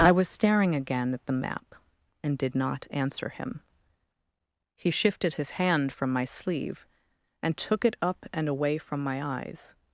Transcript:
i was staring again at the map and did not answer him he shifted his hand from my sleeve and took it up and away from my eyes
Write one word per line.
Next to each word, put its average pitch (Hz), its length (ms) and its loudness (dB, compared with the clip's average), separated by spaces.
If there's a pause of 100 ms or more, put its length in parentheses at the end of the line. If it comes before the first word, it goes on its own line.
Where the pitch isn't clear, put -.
i 170 100 8
was 180 160 4
staring 208 460 4
again 127 400 0
at - 140 -6
the 131 120 0
map - 360 -6 (480)
and 147 120 0
did 131 200 -2
not 135 340 -2
answer 139 400 -4
him - 320 -8 (1120)
he - 160 -2
shifted 175 460 0
his - 160 -4
hand 160 420 2
from 131 180 -2
my 127 140 0
sleeve - 640 -6 (560)
and 160 120 -2
took - 300 0
it 226 160 2
up 180 320 -2
and 160 160 -2
away 147 300 0
from 143 260 -6
my 135 180 -4
eyes - 520 -8 (200)